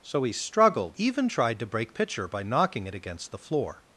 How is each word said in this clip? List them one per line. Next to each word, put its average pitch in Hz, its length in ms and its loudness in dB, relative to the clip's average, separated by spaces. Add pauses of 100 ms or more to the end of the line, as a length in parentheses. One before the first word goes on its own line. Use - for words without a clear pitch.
So 143 220 -2
he 117 100 0
struggled 131 640 4
even 254 320 0
tried 117 320 2
to 117 80 -4
break 110 260 -4
pitcher 113 380 -4
by 101 160 -4
knocking 123 420 0
it 92 80 -8
against 92 380 -10
the 104 60 -12
floor. 117 460 -4 (120)